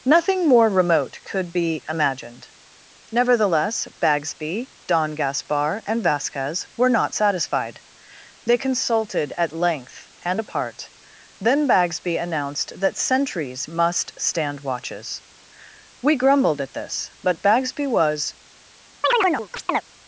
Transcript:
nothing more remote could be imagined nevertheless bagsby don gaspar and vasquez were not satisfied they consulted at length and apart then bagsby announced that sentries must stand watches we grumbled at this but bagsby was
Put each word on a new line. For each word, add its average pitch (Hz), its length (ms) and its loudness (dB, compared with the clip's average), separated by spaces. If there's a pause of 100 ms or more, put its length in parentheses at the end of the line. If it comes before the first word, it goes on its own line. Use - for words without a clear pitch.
nothing 339 420 4
more 233 200 6
remote 175 560 2
could 180 300 -6
be 165 380 -2
imagined 135 600 -4 (600)
nevertheless 220 760 2 (140)
bagsby 156 720 -2 (160)
don 156 260 0
gaspar 147 720 -2
and 226 160 -2
vasquez 147 760 -2
were 254 120 4
not 196 240 2
satisfied 160 680 -2 (640)
they 240 120 4
consulted 220 800 -2
at 170 140 0
length 160 560 -4 (160)
and 185 160 -2
apart 143 540 -6 (500)
then 277 260 2
bagsby 180 520 2
announced 147 600 -4
that 190 180 0
sentries 185 680 -2
must 170 520 -2
stand 143 420 -4
watches 123 640 -8 (800)
we 285 120 4
grumbled 254 460 2
at 135 140 -6
this - 360 -8 (120)
but 180 180 0
bagsby 254 460 2
was 156 480 0 (1700)